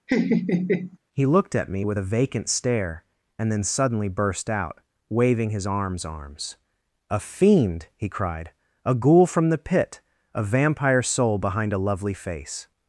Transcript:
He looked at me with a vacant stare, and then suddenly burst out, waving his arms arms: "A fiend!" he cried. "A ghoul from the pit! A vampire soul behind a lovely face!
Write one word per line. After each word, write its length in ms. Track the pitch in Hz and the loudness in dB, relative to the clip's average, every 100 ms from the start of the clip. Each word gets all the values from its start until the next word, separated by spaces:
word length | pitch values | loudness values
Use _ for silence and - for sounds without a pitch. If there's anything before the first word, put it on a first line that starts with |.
| - 233 - 226 - 175 - 185 - - _ | 0 0 2 0 2 -2 0 -2 -4 -14 _
He 120 | - | -2
looked 300 | 135 180 - | 2 2 2
at 140 | 117 - | -4 -2
me 160 | 98 | -4
with 180 | 101 104 | -2 -2
a 60 | |
vacant 460 | 95 113 131 117 - | -2 0 0 -2 -4
stare, 560 | - 127 117 90 82 _ _ _ - | -4 -2 -2 -4 -8 _ _ _ -4
and 120 | 110 | -2
then 120 | 107 | 0
suddenly 460 | 101 - 135 110 104 | -2 0 0 0 -2
burst 400 | 95 101 90 - | -2 -2 -2 -4
out, 320 | 107 85 - _ _ _ | -4 -4 -10 _ _ _
waving 400 | 110 123 117 110 | 2 2 2 0
his 160 | 107 98 | -2 -2
arms 360 | 101 95 90 | -2 -2 -4
arms: 540 | 85 78 71 73 - - _ _ _ _ _ | -8 -10 -14 -12 -14 -14 _ _ _ _ _
"A 80 | 104 | -6
fiend!" 720 | - - 196 202 104 82 - | -6 2 6 6 4 -2 -10
he 140 | _ 104 | _ -8
cried. 440 | - 92 80 80 _ _ _ - | -4 -6 -6 -12 _ _ _ -2
"A 80 | |
ghoul 320 | 127 131 170 175 | 2 6 6 6
from 240 | - 165 | 4 2
the 80 | 160 | 0
pit! 420 | - 180 - - _ _ _ | 0 0 0 -8 _ _ _
A 100 | - | -4
vampire 600 | 104 127 151 151 139 131 | 0 2 2 2 2 2
soul 340 | 117 - 120 104 | 2 0 2 2
behind 380 | 98 98 107 | -2 -2 -2
a 100 | 101 | 0
lovely 300 | 98 98 101 | -2 -2 -4
face! 540 | 95 - 80 69 - - _ | -6 -8 -10 -10 -14 -14 _